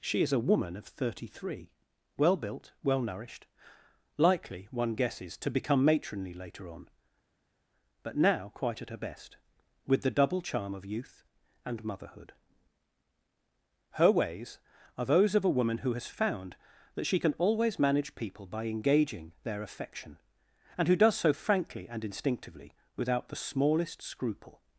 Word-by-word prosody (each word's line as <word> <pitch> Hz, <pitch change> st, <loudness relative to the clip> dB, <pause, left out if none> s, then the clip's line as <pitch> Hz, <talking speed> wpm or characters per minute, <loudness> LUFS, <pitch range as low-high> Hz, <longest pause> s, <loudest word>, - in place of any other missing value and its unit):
She -, -, +1 dB
is -, -, 0 dB
a -, -, +4 dB
woman 85 Hz, -, +2 dB
of 100 Hz, -, -10 dB
thirty 120 Hz, -4 st, -5 dB
three, -, -, -9 dB, 0.5 s
well 165 Hz, +6 st, +6 dB
built, 105 Hz, -, -8 dB
well 135 Hz, -1 st, +2 dB
nourished, 110 Hz, 0 st, -7 dB, 0.7 s
likely, 150 Hz, -, +2 dB
one 120 Hz, -2 st, -1 dB
guesses, 115 Hz, -8 st, -3 dB
to -, -, -3 dB
become 140 Hz, -2 st, +3 dB
matronly 105 Hz, -, +1 dB
later 90 Hz, +1 st, -12 dB
on, 85 Hz, -2 st, -14 dB, 1.2 s
but -, -, -7 dB
now -, -, +3 dB
quite -, -, -3 dB
at -, -, -10 dB
her -, -, -8 dB
best, -, -, -10 dB, 0.5 s
with 135 Hz, 0 st, +3 dB
the 130 Hz, -, +2 dB
double 145 Hz, +6 st, +3 dB
charm 110 Hz, -, -4 dB
of 95 Hz, 0 st, -9 dB
youth 110 Hz, +5 st, -8 dB, 0.4 s
and 115 Hz, -3 st, -6 dB
motherhood. 110 Hz, -3 st, -10 dB, 1.6 s
Her -, -, +7 dB
ways -, -, -2 dB, 0.4 s
are 125 Hz, -, -2 dB
those 185 Hz, -, +5 dB
of 210 Hz, -, +4 dB
a 185 Hz, -, +3 dB
woman 115 Hz, -2 st, +2 dB
who 130 Hz, -2 st, -1 dB
has 120 Hz, -, -6 dB
found 95 Hz, -, -2 dB, 0.4 s
that -, -, -3 dB
she 185 Hz, -, +3 dB
can 160 Hz, -3 st, +2 dB
always 220 Hz, +4 st, +2 dB
manage 140 Hz, +1 st, +2 dB
people 100 Hz, -3 st, -8 dB
by 110 Hz, +4 st, -5 dB
engaging 110 Hz, -, +1 dB
their 105 Hz, -3 st, -4 dB
affection, 105 Hz, -, -10 dB, 0.6 s
and -, -, +2 dB
who 180 Hz, 0 st, +6 dB
does 220 Hz, +2 st, +7 dB
so 155 Hz, -3 st, +4 dB
frankly 185 Hz, -, -1 dB
and 110 Hz, -2 st, -7 dB
instinctively 120 Hz, +5 st, -5 dB, 0.2 s
without 125 Hz, 0 st, -1 dB
the -, -, -10 dB
smallest 155 Hz, +4 st, 0 dB
scruple. 115 Hz, -5 st, -7 dB
125 Hz, 155 wpm, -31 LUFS, 105-155 Hz, 1.6 s, Her